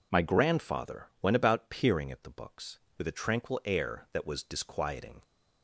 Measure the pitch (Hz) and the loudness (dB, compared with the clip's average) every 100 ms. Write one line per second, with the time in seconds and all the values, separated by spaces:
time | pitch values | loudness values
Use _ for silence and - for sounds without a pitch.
0 | _ 87 82 95 151 165 - 65 - 62 | _ 2 4 4 4 2 -2 -6 -6 -12
1 | - _ 95 120 123 113 _ - 135 82 | -16 _ 2 4 4 2 _ 2 2 2
2 | 69 62 - - - - - - _ - | -2 -10 -14 -14 -16 -14 -16 -16 _ -6
3 | 120 - - 117 - 131 - 90 64 58 | -6 -4 0 0 0 -6 0 0 0 -8
4 | - 82 76 71 - 71 - - 76 67 | -6 -6 -4 -6 -6 -8 -6 -4 -4 -4
5 | 57 55 _ _ _ _ | -12 -18 _ _ _ _